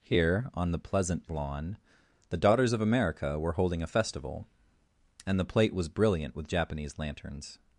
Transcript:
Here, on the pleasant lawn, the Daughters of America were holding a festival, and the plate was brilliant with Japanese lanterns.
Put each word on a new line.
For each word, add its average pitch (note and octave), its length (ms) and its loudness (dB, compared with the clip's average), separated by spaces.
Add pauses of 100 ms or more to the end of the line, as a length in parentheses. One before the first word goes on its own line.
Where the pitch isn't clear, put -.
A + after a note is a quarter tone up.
Here, F#2+ 520 2
on F2 180 0
the E2 80 0
pleasant F2+ 500 -2
lawn, D2+ 480 -6 (520)
the F2+ 80 -2
Daughters A2+ 340 4
of A2 100 0
America F2+ 560 0
were E2 140 -2
holding F2 300 0
a D#2+ 60 -4
festival, D2+ 600 -4 (800)
and F#2+ 120 2
the F#2 60 2
plate A2 300 2
was F2 140 -2
brilliant F2 460 0
with D#2 140 -8
Japanese D#2 500 -2
lanterns. D2 640 -10 (180)